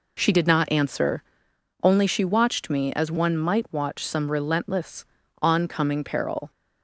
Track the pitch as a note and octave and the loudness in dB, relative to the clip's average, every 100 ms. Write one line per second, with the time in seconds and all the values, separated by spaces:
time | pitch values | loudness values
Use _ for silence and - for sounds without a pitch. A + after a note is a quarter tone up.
0 | _ - - F3 D#3+ D#3+ - D3+ C#3+ - | _ -2 2 4 4 2 4 0 0 0
1 | C#3+ - _ _ _ _ _ _ F#3 G3 | -2 -2 _ _ _ _ _ _ 4 4
2 | G3+ - F#3 G#3+ A#3+ - - C#3 C3+ - | 2 0 0 2 2 0 -2 -2 0 -2
3 | D#3 D#3 E3+ E3 D#3+ G#3+ - D#3 C#3+ - | -2 0 0 0 0 -2 -2 -4 -4 -6
4 | - D#3 D3 D3 D3 E3 - F#3 - - | -6 -4 -2 -2 -2 -2 -2 -4 -4 -16
5 | - _ _ _ E3 E3 E3+ - D3 D3 | -20 _ _ _ 2 2 0 0 0 -2
6 | C#3+ - - - - _ _ _ | -4 -4 -2 -6 -8 _ _ _